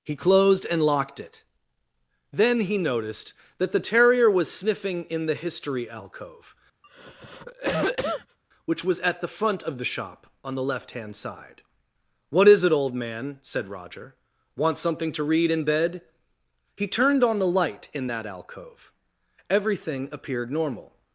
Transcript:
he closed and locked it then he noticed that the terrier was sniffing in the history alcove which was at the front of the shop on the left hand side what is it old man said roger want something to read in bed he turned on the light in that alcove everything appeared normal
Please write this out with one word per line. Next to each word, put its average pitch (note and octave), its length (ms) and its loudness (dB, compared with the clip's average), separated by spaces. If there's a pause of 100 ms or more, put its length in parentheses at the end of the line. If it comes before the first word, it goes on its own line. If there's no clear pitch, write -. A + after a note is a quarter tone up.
he D3+ 120 -6
closed F#3+ 540 4
and E3 120 0
locked D3 380 0
it - 240 -14 (880)
then A#3 280 2
he G3+ 160 0
noticed A#2+ 560 -2 (260)
that F3+ 120 0
the G3 80 2
terrier A#3+ 520 4
was F3+ 200 2
sniffing F#3 540 -2
in E3 200 -4
the D#3 100 0
history C3 540 -4
alcove G2 680 -14 (2000)
which E3 180 -2
was F3 160 0
at F3+ 220 -2
the F3 60 -6
front G#3 360 -2
of C#3 140 -6
the B2 60 -6
shop - 440 -6 (160)
on C3 120 -6
the C3 60 -2
left C3 300 -4
hand G#2+ 240 -10
side F2 460 -10 (680)
what F#3+ 180 8
is G3+ 160 10
it F3 80 4
old C#3 220 2
man B2 480 -8
said A2 260 -4
roger F#2+ 480 -14 (400)
want D#3 220 0
something D#3+ 360 -2
to D3+ 100 -2
read D#3+ 260 2
in D#3+ 140 0
bed E3 380 0 (760)
he G3+ 120 -2
turned C4 360 4
on A3 160 2
the F#3+ 80 2
light F3 440 0
in C3 160 -4
that A2+ 200 -4
alcove F2+ 680 -14 (560)
everything F3 640 -2
appeared B2 380 -6
normal C#3+ 500 -6 (140)